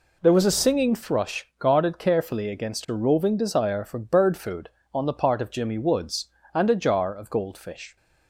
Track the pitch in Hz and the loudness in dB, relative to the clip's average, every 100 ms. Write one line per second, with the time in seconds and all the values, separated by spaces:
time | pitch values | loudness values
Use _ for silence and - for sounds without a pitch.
0 | _ _ 165 180 196 - 254 277 254 233 | _ _ 4 6 4 2 2 2 0 0
1 | - 131 98 - - _ 131 143 170 170 | -2 -4 -2 -8 -14 _ 2 2 2 -2
2 | 185 170 - 113 104 101 110 107 - 110 | 0 0 0 -4 -4 -6 -6 -8 -6 -2
3 | 120 156 196 214 220 135 107 101 104 123 | 2 2 2 -2 0 0 0 -2 -6 -10
4 | 110 180 190 175 107 87 80 _ _ 135 | 2 4 4 0 -8 -10 -12 _ _ -4
5 | 143 143 143 120 117 - 113 110 147 120 | -4 0 0 0 -4 -4 -4 -2 0 -2
6 | 80 - - _ _ - 214 220 147 98 | -2 -10 -10 _ _ 0 2 2 2 0
7 | 92 101 107 113 95 - - - - _ | -2 -6 -6 -4 -4 -10 -16 -16 -18 _
8 | _ _ | _ _